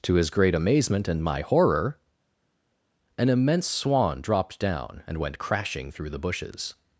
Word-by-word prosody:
To 90 - +2
his 85 -3 +3
great 95 -2 +4
amazement 100 - +2
and 80 -2 -1
my 75 -3 -1
horror, - - +3 1.2
an 120 - +2
immense 140 +8 +3
swan 125 - +1
dropped - - -1
down - - -4
and 80 - -7
went 75 -3 -5
crashing 65 +1 -3
through 75 +1 -10
the 70 - -8
bushes. 90 +5 -6
90 Hz, 155 wpm, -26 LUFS, 75-125 Hz, 1.2 s, great